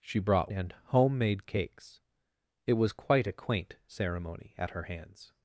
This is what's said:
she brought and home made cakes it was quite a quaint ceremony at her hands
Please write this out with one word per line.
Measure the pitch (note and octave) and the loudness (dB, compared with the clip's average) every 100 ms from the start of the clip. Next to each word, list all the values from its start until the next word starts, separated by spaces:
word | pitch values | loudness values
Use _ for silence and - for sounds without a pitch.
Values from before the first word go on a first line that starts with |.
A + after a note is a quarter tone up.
she | - A2 | -2 -2
brought | G2 F#2+ - | 4 4 4
and | G2 F2+ - - | -4 -6 -10 0
home | B2+ C3 C3+ | 4 4 2
made | A2 G2+ - | 0 0 -2
cakes | A2 E2+ - - - _ _ _ _ _ _ - | -4 -4 -10 -20 -20 _ _ _ _ _ _ -2
it | |
was | A2+ A2 | 2 2
quite | - - C#3 A2 | 0 0 2 2
a | |
quaint | - - G#2+ E2+ - _ | -6 -4 -4 -4 -18 _
ceremony | - F#2+ F2 E2+ D#2 - - | -4 -4 -2 -6 -10 -14 -8
at | F2+ | -6
her | F2 | -6
hands | E2+ E2+ - - - _ | -8 -10 -12 -20 -20 _